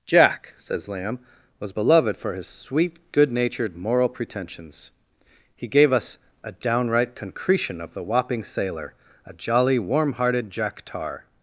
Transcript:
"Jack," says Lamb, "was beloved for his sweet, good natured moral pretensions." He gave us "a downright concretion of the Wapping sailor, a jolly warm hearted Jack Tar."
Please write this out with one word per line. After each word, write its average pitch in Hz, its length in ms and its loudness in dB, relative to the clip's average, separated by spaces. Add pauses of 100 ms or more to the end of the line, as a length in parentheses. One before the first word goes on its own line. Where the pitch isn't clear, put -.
"Jack," - 500 4
says - 300 -6
Lamb, 101 320 -6 (400)
"was 101 120 -8
beloved 117 480 4
for 101 180 -6
his 92 120 -8
sweet, - 520 -4 (140)
good 147 200 4
natured 120 420 -2
moral 120 340 0
pretensions." 92 800 -10 (640)
He - 120 -8
gave 139 260 6
us - 260 -2 (240)
"a 110 100 -8
downright 120 640 0
concretion 98 680 -2
of 85 120 -10
the 95 100 -8
Wapping 113 420 0
sailor, 87 500 -6 (320)
a 92 60 -16
jolly 123 460 2
warm 131 340 0
hearted 123 380 -2
Jack 107 340 -6
Tar." 76 400 -8 (180)